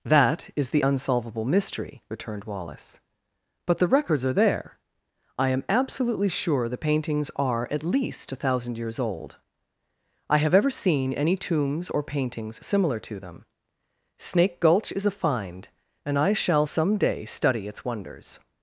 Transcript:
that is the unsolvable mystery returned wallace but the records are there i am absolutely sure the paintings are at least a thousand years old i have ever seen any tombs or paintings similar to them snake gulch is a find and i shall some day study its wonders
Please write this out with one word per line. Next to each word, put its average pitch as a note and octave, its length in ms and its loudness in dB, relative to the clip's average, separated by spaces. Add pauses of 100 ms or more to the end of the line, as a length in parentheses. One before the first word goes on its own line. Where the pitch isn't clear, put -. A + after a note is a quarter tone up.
that C3+ 520 4
is C#3+ 160 0
the D3+ 100 4
unsolvable A#2+ 640 0
mystery B2+ 640 -2
returned G#2+ 340 -8
wallace F#2 560 -8 (640)
but F3 140 2
the F3+ 100 4
records F3 380 2
are C3 80 2
there D3+ 440 2 (600)
i C3+ 100 2
am C3 220 2
absolutely A#3 580 0
sure C3 400 0
the A#2+ 80 -2
paintings D3+ 600 0
are B2 340 0
at D3+ 120 -2
least F3+ 500 -2
a C3 100 -8
thousand A#2+ 340 0
years A2+ 240 -4
old F2 380 -6 (920)
i D3 100 4
have D3+ 160 4
ever G#3+ 160 6
seen C3+ 440 0
any E3 220 2
tombs D3+ 520 -2
or D3 140 -2
paintings A#2+ 640 -6
similar E3 340 2
to G2+ 200 -8
them F#2+ 260 -14 (720)
snake - 420 0
gulch E3+ 320 4
is G3 140 -4
a G3+ 60 2
find G2 580 -2 (340)
and C#3+ 140 0
i E3+ 160 2
shall D3+ 320 2
some F3 340 0
day G2 260 0
study A#2 440 -2
its - 160 -12
wonders F2+ 560 -8 (220)